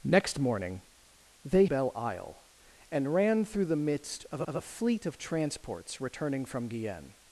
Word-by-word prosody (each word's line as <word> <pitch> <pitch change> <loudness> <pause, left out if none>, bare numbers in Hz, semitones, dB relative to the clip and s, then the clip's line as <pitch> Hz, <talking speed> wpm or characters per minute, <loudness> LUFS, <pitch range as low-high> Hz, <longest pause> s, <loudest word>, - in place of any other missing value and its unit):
Next 180 -4 +5
morning 95 -9 -1 0.6
they 190 +1 +8
Belle 135 -4 +1
Isle, 115 -1 -6 0.5
and 145 +2 0
ran 215 +4 +5
through 205 -2 0
the 165 -1 +2
midst 150 - -2
of - - -4
of - - -4
a - - 0
fleet 230 -4 -1
of 165 - -4
transports 155 -4 -4
returning 135 +1 -3
from 120 -1 -5
Guienne. 105 - -7
145 Hz, 155 wpm, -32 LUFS, 120-185 Hz, 0.6 s, they